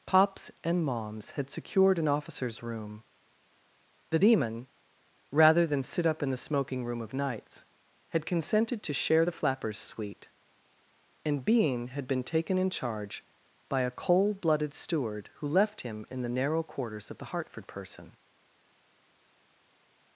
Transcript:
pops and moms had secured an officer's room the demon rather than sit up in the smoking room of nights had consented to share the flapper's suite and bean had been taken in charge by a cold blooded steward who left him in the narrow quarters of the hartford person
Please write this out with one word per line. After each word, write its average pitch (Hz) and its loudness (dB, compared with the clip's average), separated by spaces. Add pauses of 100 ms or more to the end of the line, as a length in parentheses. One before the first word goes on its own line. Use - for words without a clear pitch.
pops - 2 (120)
and 175 2
moms 110 -4
had 135 -4
secured 190 2
an 156 0
officer's 143 -2
room 110 -8 (1040)
the 160 0
demon 135 2 (640)
rather 160 6
than 143 0
sit 160 -2
up 156 0
in 135 0
the 127 -2
smoking 131 -2
room 120 -4
of 110 -8
nights 131 -6 (440)
had 160 -2
consented 214 0
to 147 -4
share 160 4
the 175 0
flapper's 131 -2
suite - -8 (960)
and 143 0
bean 143 2
had 131 -6
been 127 0
taken 165 0
in 185 2
charge 107 -6 (420)
by 135 0
a 127 2
cold 190 2
blooded 151 2
steward 110 -4
who 151 -6
left 185 2
him 107 -6
in 127 -6
the 120 -2
narrow 139 0
quarters 107 -6
of 110 -10
the - -10
hartford 135 -6
person 95 -12 (2000)